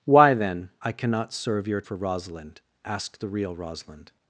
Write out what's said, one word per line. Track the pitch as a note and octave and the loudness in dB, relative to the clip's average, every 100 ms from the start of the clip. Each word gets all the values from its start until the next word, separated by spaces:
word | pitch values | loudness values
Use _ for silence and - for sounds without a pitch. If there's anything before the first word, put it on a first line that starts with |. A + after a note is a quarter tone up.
"Why, | - C#3+ D3 | 8 8 8
then, | A#2+ G2+ F2 F#2 _ | 6 0 -4 -10 _
I | A#2 | -8
cannot | - A#2+ A2+ A2+ | -4 -2 -2 -4
serve | - - G#2 G2+ | -8 -4 -4 -2
your | G2+ | -6
for | - F#2+ | -6 -6
Rosalind?" | F#2+ F#2 F2 E2 D#2 D#2 _ _ | -4 -4 -8 -14 -16 -20 _ _
asked | G#2 G2+ - - | -10 -10 -10 -10
the | G#2 | -6
real | G#2 F#2+ F2 | -4 -4 -6
Rosalind. | E2+ D#2+ - D2+ - _ | -10 -12 -14 -20 -20 _